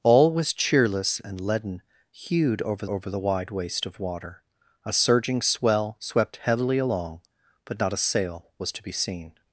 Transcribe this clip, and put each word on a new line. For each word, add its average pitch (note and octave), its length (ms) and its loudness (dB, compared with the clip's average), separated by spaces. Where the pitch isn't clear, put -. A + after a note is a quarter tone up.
All C3 280 8
was D#3+ 220 -2
cheerless G#2 640 2
and G2 200 -10
leaden G2+ 440 -4
hued D3+ 520 0
over G#2 240 -4
over G2 260 -4
the G2 80 -4
wide F#2+ 320 0
waste F#2 340 -4
of F2+ 160 -10
water; F2 420 -8
a G#2+ 60 -4
surging B2 500 2
swell G#2+ 580 0
swept - 380 0
heavily B2 400 0
along, F2+ 420 -2
but G#2 120 -8
not G2 140 0
a G2+ 60 -4
sail F2 600 -4
was F#2 140 -6
to - 100 -14
be F2+ 100 -10
seen. F2 420 -6